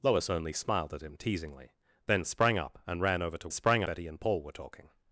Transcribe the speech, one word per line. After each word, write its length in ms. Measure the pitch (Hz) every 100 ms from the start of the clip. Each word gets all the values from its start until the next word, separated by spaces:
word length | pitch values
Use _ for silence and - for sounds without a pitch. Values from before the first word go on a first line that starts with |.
Lois 260 | 139 101 -
only 240 | 87 80
smiled 400 | - - 101 78
at 100 | 76
him 140 | 76 76
teasingly, 540 | 120 92 80 67 64 _ _ _ -
then 160 | 101
sprang 340 | 82 - 117 104
up 240 | 71 - -
and 140 | 87
ran 200 | 95 90
over 160 | 85 82
to 120 | 87
sprang 340 | - 117 117
Betty 260 | 87 82 85
and 140 | 78
Paul 220 | 113 92
were 100 | 73
talking. 380 | - 67 - - _ _